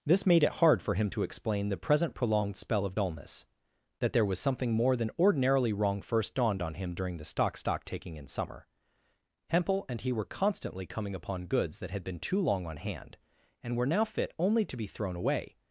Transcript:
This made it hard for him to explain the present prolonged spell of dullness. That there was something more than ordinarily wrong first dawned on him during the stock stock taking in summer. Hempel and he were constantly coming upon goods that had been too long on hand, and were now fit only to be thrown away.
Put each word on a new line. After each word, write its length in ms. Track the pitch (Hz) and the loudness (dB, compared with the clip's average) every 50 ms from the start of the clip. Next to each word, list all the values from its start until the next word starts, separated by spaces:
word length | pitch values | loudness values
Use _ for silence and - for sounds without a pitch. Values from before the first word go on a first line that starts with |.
| _ | _
This 200 | 139 170 196 - | 4 2 4 6
made 180 | 190 175 165 151 | 6 6 6 6
it 100 | - - | 4 2
hard 280 | - 170 165 123 95 | 4 6 6 6 6
for 140 | - - 95 | 2 0 2
him 160 | 95 107 98 | 2 2 0
to 140 | - 107 95 | 2 0 -2
explain 440 | 87 - - _ 113 104 101 101 | -2 -2 -4 _ 0 0 2 0
the 100 | 101 98 | 0 -2
present 360 | 90 - - 147 147 170 143 - | -2 2 2 2 2 2 -2 0
prolonged 420 | - 127 110 110 107 104 101 98 | -2 0 2 2 2 2 0 -4
spell 300 | - - - 120 101 98 | -6 -4 -2 0 0 0
of 100 | 95 | 0
dullness. 520 | 95 107 101 92 80 - - - - - - _ _ _ _ _ _ _ _ _ _ _ | 0 0 -2 -2 -2 -6 -8 -8 -8 -8 -8 _ _ _ _ _ _ _ _ _ _ _
That 140 | 127 110 | -2 2
there 120 | - 123 107 | 2 2 2
was 140 | 98 95 - | 4 2 0
something 340 | - 139 131 - 127 120 | 0 0 0 0 0 0
more 220 | 113 110 117 131 131 | 2 2 4 2 2
than 140 | 120 113 110 - - | 2 0 -4 0 2
ordinarily 540 | 175 202 180 143 127 131 139 135 127 117 | 4 4 4 4 4 4 4 4 2 2
wrong 300 | 104 98 107 98 98 101 - | 2 2 2 0 0 -2 -4
first 320 | - 117 113 107 - _ | 0 0 0 0 0 _
dawned 260 | 135 123 110 98 95 | 0 0 2 0 0
on 140 | 92 80 78 | -2 -4 -4
him 180 | 78 95 90 | -4 -4 -4
during 240 | 87 85 92 90 87 | -2 -2 -4 -4 -4
the 80 | 80 82 | -4 -6
stock 320 | - - - 120 98 - | -4 0 0 0 0 0
stock 260 | - - 110 85 78 | -2 -2 -2 -2 -2
taking 340 | _ - 92 90 - 90 80 | _ -8 -8 -8 -8 -8 -10
in 100 | 76 71 | -8 -6
summer. 400 | - - - 90 - 55 58 - _ _ _ _ _ _ _ _ _ _ _ _ _ _ _ _ _ | -4 -4 -4 -4 -4 -8 -16 -16 _ _ _ _ _ _ _ _ _ _ _ _ _ _ _ _ _
Hempel 380 | - 180 175 - 190 196 196 - | 0 0 2 2 -2 -2 -2 -4
and 120 | 123 113 | -6 -4
he 120 | - 127 123 | -2 -2 -2
were 120 | 110 107 | -2 -2
constantly 600 | - - - 190 208 - - - 98 - 92 95 | -4 -2 0 0 0 0 -2 -6 -6 -6 -6 -8
coming 300 | - - 113 104 101 98 | -6 -6 -4 -4 -4 -6
upon 320 | 87 - - 95 87 90 | -6 -4 -4 -4 -4 -2
goods 320 | 90 131 123 95 80 78 - | 0 0 0 0 0 -4 -8
that 120 | 95 82 | -8 -6
had 140 | 92 101 82 | -6 -6 -6
been 140 | 95 92 82 | -6 -6 -6
too 200 | - - 180 208 | -4 -2 -2 0
long 280 | 185 127 101 92 90 | 2 2 0 0 -2
on 100 | 82 78 | -6 -8
hand, 400 | 78 - 107 92 64 50 - - _ _ _ _ _ _ _ _ _ - | -6 -6 -6 -6 -6 -10 -14 -18 _ _ _ _ _ _ _ _ _ -6
and 120 | 120 117 | -4 -2
were 120 | 117 123 | 0 0
now 180 | 135 160 202 220 | 0 2 0 0
fit 280 | - - - 101 - - - | 0 0 -2 -2 -2 -2 -2
only 260 | 170 202 220 233 208 | 0 2 2 2 0
to 100 | - - | -2 -2
be 100 | 120 110 | -6 -6
thrown 280 | 95 - - 107 95 90 | -6 -4 -4 -2 -2 -2
away. 420 | 87 92 131 147 107 - - _ _ _ _ | -2 -2 0 -2 -2 -4 -8 _ _ _ _